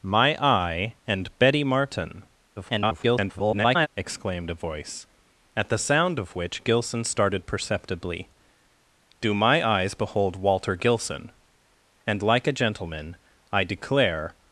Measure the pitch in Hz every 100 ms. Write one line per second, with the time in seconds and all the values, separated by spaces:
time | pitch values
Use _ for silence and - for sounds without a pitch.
0 | 95 107 135 160 143 110 87 82 107 -
1 | - 98 92 - 127 147 139 131 139 -
2 | 80 87 - _ _ - - 110 107 98
3 | 120 120 98 - 104 104 113 139 156 -
4 | - - 104 90 85 82 85 76 - -
5 | - _ _ _ _ - 104 110 - 147
6 | 180 156 95 90 87 - - 117 - 117
7 | 113 - 101 95 - 104 - 101 - 87
8 | 90 85 - _ _ _ _ _ _ _
9 | _ _ 113 104 110 156 113 101 95 -
10 | 104 104 98 92 98 95 - 90 120 117
11 | - 71 - _ _ _ _ _ _ _
12 | - 104 104 123 151 135 117 107 85 78
13 | 76 90 _ _ _ 101 92 104 - 139
14 | 110 80 78 _ _